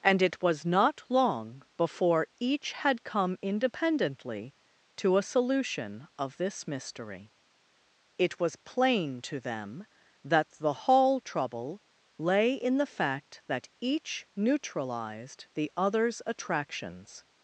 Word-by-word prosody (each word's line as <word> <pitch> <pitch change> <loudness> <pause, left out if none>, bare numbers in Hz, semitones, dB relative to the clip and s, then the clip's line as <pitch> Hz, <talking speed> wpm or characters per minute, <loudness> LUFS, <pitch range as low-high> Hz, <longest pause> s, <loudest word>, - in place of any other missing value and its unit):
And 195 -1 +7
it 185 -3 +3
was 170 -3 +2
not 200 - +4
long 135 - +1
before 170 0 +2
each 270 +4 -1
had 270 -5 +1
come 185 -3 0
independently 195 - -1 0.4
to 190 -2 +4
a 200 - +4
solution 245 - -1
of 135 -1 -5
this 185 +2 -4
mystery. 110 - -9 0.9
It 180 -2 +1
was 170 -3 0
plain 210 - +1
to 145 - -6
them 115 - -8 0.4
that 155 +2 +3
the 150 -1 -1
hall 265 - +5
trouble 130 - -5 0.4
lay 195 - +4
in 255 -1 +1
the 290 - +3
fact 140 - -3
that 125 - -4
each 280 +6 -2
neutralized 130 - -3
the 150 -1 -2
other's 225 +5 +2
attractions. 145 - -5
175 Hz, 120 wpm, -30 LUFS, -, 0.9 s, And